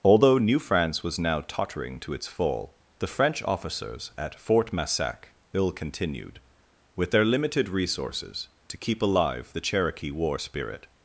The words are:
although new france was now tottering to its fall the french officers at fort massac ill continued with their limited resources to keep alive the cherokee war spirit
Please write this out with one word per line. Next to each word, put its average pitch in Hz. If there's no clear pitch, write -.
although 123
new 117
france 85
was 85
now 82
tottering 65
to -
its -
fall 67
the -
french 151
officers 92
at 76
fort 113
massac -
ill 95
continued 71
with 113
their 107
limited 135
resources 85
to -
keep 110
alive 82
the 82
cherokee 80
war 76
spirit -